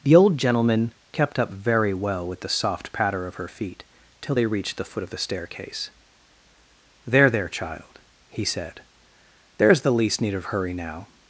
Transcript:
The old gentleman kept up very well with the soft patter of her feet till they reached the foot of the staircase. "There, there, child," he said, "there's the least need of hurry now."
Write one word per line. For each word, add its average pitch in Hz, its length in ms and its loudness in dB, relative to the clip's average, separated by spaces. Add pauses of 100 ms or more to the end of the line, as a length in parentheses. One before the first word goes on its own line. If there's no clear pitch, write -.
The 143 120 6
old 185 220 8
gentleman 117 560 2 (180)
kept - 260 -2
up 120 140 -2
very 104 420 0
well 95 340 -4
with 92 140 -8
the - 80 -10
soft - 420 -4
patter 98 360 -2
of 90 80 -12
her 87 120 -10
feet - 380 -12 (380)
till 143 140 -4
they 120 120 2
reached 107 320 -4
the - 60 -8
foot - 200 -8
of 90 80 -10
the 90 80 -10
staircase. - 720 -10 (1160)
"There, 131 240 6
there, 101 180 -2
child," 82 520 -12 (280)
he - 160 -6
said, - 380 -8 (760)
"there's 107 240 6
the 139 100 2
least 117 280 0
need 104 140 -2
of 92 120 -6
hurry 92 280 -4
now." 85 340 -10 (220)